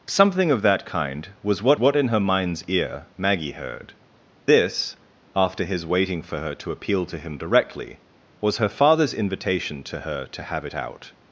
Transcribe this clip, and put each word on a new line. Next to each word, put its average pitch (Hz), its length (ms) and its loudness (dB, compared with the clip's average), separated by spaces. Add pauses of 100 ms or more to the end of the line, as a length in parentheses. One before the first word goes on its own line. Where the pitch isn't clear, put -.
Something 185 440 4
of 113 100 2
that 98 240 4
kind 71 440 -4 (120)
was 101 220 0
what 139 160 6
what, 139 160 4
in 135 140 2
her 113 100 2
mind's 95 460 0
ear, 78 420 -2 (100)
Maggie 92 340 0
heard 65 420 -12 (540)
this, 110 500 4 (380)
after 95 300 0
his 87 200 -2
waiting 90 380 0
for 78 160 -8
her 76 160 -6
to - 160 -8
appeal 92 360 -2
to 82 120 -10
him 76 180 -8
directly, 82 640 -2 (420)
was 107 160 2
her 110 120 2
father's 151 440 4
invitation 92 680 -4
to 76 180 -10
her 69 260 -6
to - 160 -14
have 76 220 -6
it 73 100 -10
out. 62 380 -10 (180)